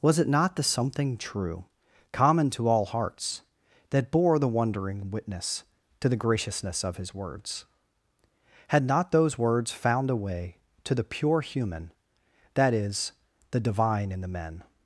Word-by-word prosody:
Was 160 +2 +5
it 165 - +4
not 150 +7 +3
the 150 - -1
something 130 0 +1
true, 95 -4 -6 0.5
common 145 +3 +5
to 120 -2 -2
all 110 -3 +5
hearts, 115 0 -4 0.5
that 135 -2 +2
bore 160 0 +5
the 140 - +3
wondering 100 -4 -2
witness 105 -4 -4 0.4
to 135 - +2
the 125 - +2
graciousness 105 -6 -1
of 95 0 -5
his 95 -2 -9
words? 100 -2 -8 1.0
Had 150 -3 +5
not 170 +7 +2
those 160 -4 +4
words 115 0 +1
found 130 +2 +1
a 130 - +2
way 90 -4 -6 0.3
to - - +1
the - - 0
pure 155 +1 +1
human, 90 - -6 0.6
that 135 -2 +5
is, 100 -2 -1 0.4
the 125 - +1
divine 110 -3 +1
in 95 0 -6
the 90 - -7
men? 85 -2 -9
115 Hz, 160 wpm, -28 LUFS, 100-135 Hz, 1.0 s, Was